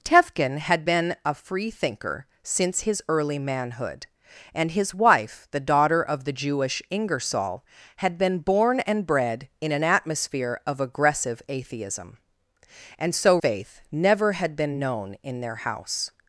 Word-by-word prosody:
Tevkin 180 - +5
had 160 +1 +1
been 170 0 +2
a 150 - +1
free 190 +8 -5
thinker - - -5 0.2
since 185 -1 +1
his 215 -2 -1
early 150 -2 0
manhood, 130 -3 -6 0.5
and 160 +1 0
his 195 +1 -1
wife, 215 - +5
the 145 - -2
daughter 150 +4 +4
of 150 -3 -4
the 145 - -3
Jewish 135 -1 -1
Ingersoll, 210 +4 -2 0.3
had 185 -3 -1
been 185 -1 +1
born 215 - +3
and 210 -3 -1
bred 130 -3 0
in 155 0 -2
an 145 +1 0
atmosphere 155 -8 +1
of 145 -2 -4
aggressive 135 -2 +1
atheism. 125 -6 -8 0.8
And 165 +1 -1
so 185 +1 +6
faith 105 - -2
never 205 +6 +4
had 170 -6 -3
been 145 -2 -2
known 110 -8 -4
in 130 -3 -8
their 115 -2 -6
house. - - -4
150 Hz, 145 wpm, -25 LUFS, 135-185 Hz, 0.8 s, so